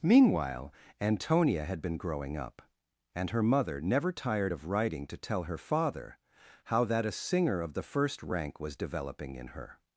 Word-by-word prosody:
Meanwhile, 75 - +6 0.3
Antonia 110 - +3
had 95 -1 -5
been 85 -1 -3
growing 75 -4 -5
up; 65 -4 -8 0.5
and 90 +1 -3
her 115 0 +1
mother 115 - +2
never 140 - +2
tired 100 - -1
of 80 -2 -6
writing 100 -8 -1
to - - -10
tell 90 - -3
her 85 -1 -6
father 155 - -2 0.5
how 120 +2 +3
that 115 0 +1
a 110 - 0
singer 170 - +1
of 85 -3 -6
the - - -4
first 145 0 -1
rank 80 -5 -4
was 75 -2 -6
developing 70 0 -6
in 65 0 -11
her. - - -13
95 Hz, 175 wpm, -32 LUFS, 75-125 Hz, 0.5 s, Meanwhile